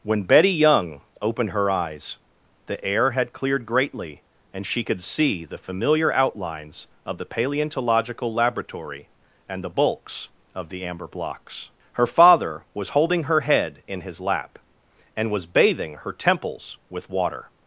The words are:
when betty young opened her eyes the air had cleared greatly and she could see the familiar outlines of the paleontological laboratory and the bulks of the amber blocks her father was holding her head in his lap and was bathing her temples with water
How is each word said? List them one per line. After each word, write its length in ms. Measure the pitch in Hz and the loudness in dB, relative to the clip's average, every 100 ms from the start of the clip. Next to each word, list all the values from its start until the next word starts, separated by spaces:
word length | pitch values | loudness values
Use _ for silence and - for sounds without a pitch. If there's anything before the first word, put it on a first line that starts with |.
when 200 | 107 107 | 0 -2
betty 260 | 92 143 190 | 6 6 6
young 520 | 170 151 131 87 71 _ - | 4 6 6 2 -10 _ -4
opened 300 | 107 117 107 | -4 0 -2
her 180 | 107 101 | 2 2
eyes 480 | 95 82 76 - - _ _ _ _ | 2 -2 -6 -12 -14 _ _ _ _
the 180 | - 104 | -8 -6
air 280 | 98 101 131 | -2 2 2
had 220 | 127 120 | 0 -4
cleared 340 | - 135 135 110 | -4 -2 -2 0
greatly 560 | 120 135 117 85 73 _ _ _ | 0 0 -6 -10 -12 _ _ _
and 140 | 95 | -8
she 180 | 95 123 | -4 -4
could 220 | 113 104 | -2 -4
see 400 | - - 151 92 | -2 0 0 0
the 140 | 80 85 | -8 -12
familiar 520 | - 92 120 156 160 | -8 -2 0 2 2
outlines 760 | - 135 107 87 80 76 - - _ - | 2 0 -2 -8 -8 -12 -14 -16 _ -10
of 120 | 90 | -8
the 80 | 90 | -6
paleontological 1080 | - 127 147 151 139 120 113 117 117 120 | -2 -2 -2 -2 -2 2 2 0 -6 -4
laboratory 760 | 113 120 107 95 90 78 71 71 _ _ _ - | 0 0 0 -8 -10 -10 -12 -16 _ _ _ -10
and 120 | 95 | -8
the 80 | 90 | -4
bulks 600 | 87 143 80 - - - _ _ | 2 2 2 -10 -12 -12 _ _
of 160 | 95 82 | -10 -10
the 160 | 90 90 | -8 -8
amber 220 | 85 85 | -8 -10
blocks 640 | 90 80 - - - - _ _ | -6 -6 -8 -14 -16 -16 _ _
her 120 | - 120 | 0 2
father 560 | - 175 170 90 76 _ | 8 8 8 2 -8 _
was 160 | 101 98 | -8 -2
holding 340 | 147 160 175 | 0 2 0
her 160 | 143 160 | 0 -2
head 420 | 127 135 85 73 - | 2 2 2 -8 -10
in 140 | 95 | -8
his 180 | 90 82 | -8 -6
lap 400 | 92 90 - - _ _ _ _ _ - | -2 -2 -4 -20 _ _ _ _ _ -4
and 160 | 110 | -2
was 160 | 101 87 | -2 0
bathing 480 | 139 208 123 82 73 | 4 4 2 -6 -8
her 160 | - | -12
temples 680 | - 180 180 90 65 - - _ | -2 0 0 -4 -8 -14 -18 _
with 220 | 90 - | -10 -4
water 380 | 92 87 67 - _ | 0 0 -2 -14 _